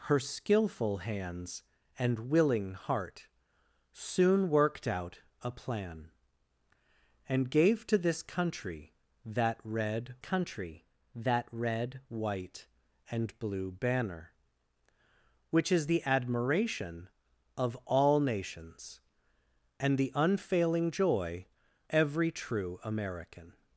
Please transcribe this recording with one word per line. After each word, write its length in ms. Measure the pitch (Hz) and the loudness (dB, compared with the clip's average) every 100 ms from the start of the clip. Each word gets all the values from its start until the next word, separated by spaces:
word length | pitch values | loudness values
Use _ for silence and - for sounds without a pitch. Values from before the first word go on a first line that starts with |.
Her 140 | - 143 | 4 2
skillful 760 | - - - 208 220 - 110 98 | 2 -10 2 4 4 0 -2 -2
hands 640 | 95 104 90 87 87 - _ _ _ - | -4 -4 -4 -6 -10 -12 _ _ _ -2
and 340 | 123 113 120 | 0 0 2
willing 420 | 160 151 117 98 | 4 4 2 -2
heart 540 | 95 - 123 87 - - _ _ _ _ _ _ | -8 -4 -2 -2 -12 -20 _ _ _ _ _ _
soon 560 | - - - 180 196 185 | -16 -6 4 4 4 4
worked 380 | 147 147 - 127 | 4 4 2 -4
out 320 | 92 87 - _ _ | -2 -4 -12 _ _
a 80 | 123 | -8
plan 580 | 123 - 110 92 80 78 _ _ _ _ _ _ _ _ _ _ _ - | -8 -6 -4 -6 -10 -16 _ _ _ _ _ _ _ _ _ _ _ -2
and 220 | 131 131 | 0 2
gave 340 | 151 175 226 | 4 4 4
to 140 | - 208 | 0 2
this 240 | 170 160 | 2 -2
country 680 | - - 175 - 95 80 78 _ _ _ | -6 -2 -2 -2 -8 -10 -14 _ _ _
that 360 | 113 110 117 113 | -6 0 0 -2
red 520 | 113 110 107 110 123 123 | -6 -2 0 -2 -6 -14
country 680 | - 185 175 - 87 80 _ _ _ | -4 -2 -2 -6 -10 -10 _ _ _
that 340 | 117 113 120 - | -6 0 0 -2
red, 500 | 113 117 113 127 131 _ | -4 -2 -2 -4 -8 _
white 580 | 113 107 101 90 - - _ _ _ - | -4 -2 -4 -6 -14 -20 _ _ _ -6
and 260 | 117 113 - | -4 -4 -4
blue 320 | 107 98 95 | -4 -4 -4
banner 640 | 92 123 127 110 85 82 _ _ _ _ _ _ _ _ _ _ _ _ | -2 0 0 -2 -6 -14 _ _ _ _ _ _ _ _ _ _ _ _
which 200 | 160 - | 0 4
is 140 | 180 147 | 0 2
the 160 | 165 135 | 0 2
admiration 1000 | 135 123 120 123 165 226 - 90 85 92 _ _ _ _ - | 0 2 0 2 0 0 -4 -8 -10 -14 _ _ _ _ -4
of 220 | 123 120 - | -4 -4 0
all 340 | 131 143 147 | 4 6 4
nations 800 | 143 107 90 - 82 - - - _ _ _ _ _ _ _ _ | 4 0 -4 -12 -16 -16 -18 -18 _ _ _ _ _ _ _ _
and 180 | 139 135 | 0 2
the 140 | 135 143 | 2 2
unfailing 720 | 165 196 - 180 170 170 170 | 2 2 2 2 2 2 0
joy 560 | 156 190 110 85 87 - _ _ _ _ | 2 2 2 0 -6 -12 _ _ _ _
every 400 | 156 151 151 165 | 2 2 2 -2
true 480 | - - 110 90 90 | -2 -4 -2 -2 -6
American. 680 | 113 107 98 87 85 - 85 - _ | -4 -4 -4 -6 -12 -18 -20 -20 _